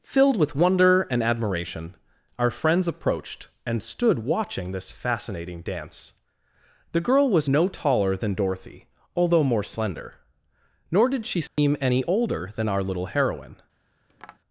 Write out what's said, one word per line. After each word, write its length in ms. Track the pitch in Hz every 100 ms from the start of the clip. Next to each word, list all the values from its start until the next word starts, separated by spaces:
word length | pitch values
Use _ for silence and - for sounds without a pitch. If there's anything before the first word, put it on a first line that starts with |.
Filled 360 | _ 269 277 226
with 200 | 156 135
wonder 460 | 180 185 185 185
and 200 | - 120
admiration 720 | 117 117 110 87 87 - 82 - _ _ _ -
our 120 | 120
friends 380 | - 156 175 170
approached 640 | - 135 85 - - - _ -
and 160 | 117
stood 380 | - - 240 123
watching 520 | 113 190 214 - 90
this 200 | 92 -
fascinating 680 | - 123 113 - 87 85 85
dance. 540 | 82 90 78 - - _ _ _ _ _ _ _ _
The 80 | 175
girl 280 | 170 269 277
was 200 | 180 143
no 200 | 139 185
taller 480 | - 151 120 98
than 200 | 95 110
Dorothy, 540 | 95 95 92 - - _ _ _
although 280 | - 175 165
more 200 | 143 113
slender; 560 | 101 - 107 80 58 - _ _ _ _ _ _ _
nor 180 | 175 247
did 160 | 254
she 160 | 214 175
seem 340 | - - 147 147
any 220 | 131 127 135
older 420 | 202 226 85 92 110
than 100 | 110
our 160 | 98
little 240 | 95 90 90
heroine. 560 | 143 131 76 67 - _ _ _ _ _ _ - - _